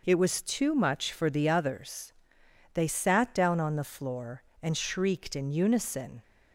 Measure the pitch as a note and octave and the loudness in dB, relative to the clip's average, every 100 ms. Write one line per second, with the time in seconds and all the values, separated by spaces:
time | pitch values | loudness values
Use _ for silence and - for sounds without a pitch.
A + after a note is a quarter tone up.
0 | - F3+ F3+ - - - C#4 D4+ D#3+ C#3+ | 4 4 4 0 -6 -2 2 2 2 0
1 | - - D#3+ C#3+ D3+ E3+ C#3+ A2 - - | -6 -2 0 2 2 2 0 -6 -12 -14
2 | - - _ _ - _ _ - D#3+ - | -16 -20 _ _ -20 _ _ -2 0 0
3 | G3 G3 B3 - F3+ E3+ D#3 D3+ C#3 - | 4 4 2 2 2 2 0 -2 -6 -8
4 | C3+ B2 A#2+ A#2+ _ - D#3+ D#3+ - - | -6 -6 -8 -12 _ -8 -4 -2 -2 0
5 | F#3+ F#3 - D3 C#3 D3+ G3 A#3 - C3+ | 0 0 -4 -6 -2 0 2 2 0 -8
6 | B2+ B2 _ _ _ | -10 -14 _ _ _